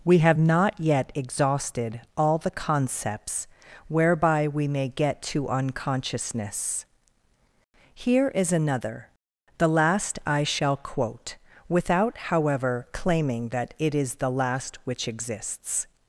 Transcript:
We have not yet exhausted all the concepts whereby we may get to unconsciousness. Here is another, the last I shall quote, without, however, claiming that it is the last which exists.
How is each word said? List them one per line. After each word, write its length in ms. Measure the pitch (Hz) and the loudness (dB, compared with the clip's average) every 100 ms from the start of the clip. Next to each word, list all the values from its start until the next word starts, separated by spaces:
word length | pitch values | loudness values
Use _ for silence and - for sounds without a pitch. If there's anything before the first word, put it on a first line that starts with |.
We 140 | 170 180 | 6 6
have 200 | 165 156 | 6 6
not 360 | 160 165 202 - | 4 4 2 0
yet 340 | 156 143 - | 2 2 0
exhausted 840 | 147 127 - 139 139 - - 117 113 - - | -6 -8 0 0 0 -4 -6 -6 -8 -10 0
all 220 | 156 156 | 2 2
the 120 | 180 | -2
concepts 960 | - - 147 131 - - 107 - - - - - - - | -6 -2 0 0 -2 -6 -6 -8 -10 -10 -20 -20 -20 -2
whereby 600 | 160 165 170 170 156 151 | 2 4 4 4 2 0
we 200 | 147 143 | 0 -2
may 200 | 143 135 | -2 -4
get 340 | - 147 - | 0 -2 -2
to 260 | - 151 131 | -4 -4 -2
unconsciousness. 1400 | 131 135 - - 131 - 120 - 117 101 - - - - _ _ _ _ _ _ _ _ _ _ | -2 -2 -4 -4 -4 -4 -6 -6 -6 -6 -6 -6 -8 -10 _ _ _ _ _ _ _ _ _ _
Here 360 | - - 254 269 | -6 2 2 2
is 180 | - 175 | 0 0
another, 580 | 175 151 127 110 120 - _ _ _ _ - | 2 2 -2 -4 -10 -18 _ _ _ _ 0
the 100 | 165 | 2
last 520 | 160 156 156 - - - | 4 2 2 -4 -6 -2
I 180 | 147 | 0
shall 340 | 147 - 143 139 | 0 0 0 -2
quote, 580 | - - 113 120 - - - - - | -4 -4 -4 -4 -16 -16 -20 -20 -2
without, 480 | 175 - 175 - - | -2 2 2 2 -2
however, 680 | - 170 151 139 127 123 - | -2 0 2 0 -2 -2 -6
claiming 560 | - 190 165 147 117 117 | -4 0 2 0 -2 -4
that 240 | 123 120 - | -6 -6 -2
it 160 | 156 | 0
is 220 | 147 135 - | 0 -2 -2
the 140 | 131 | -2
last 480 | 131 127 131 - - - | 0 -2 -2 -6 -10 -8
which 220 | 120 - | -6 -6
exists. 760 | 113 - 104 - - - - - _ | -6 -8 -8 -8 -10 -6 -6 -6 _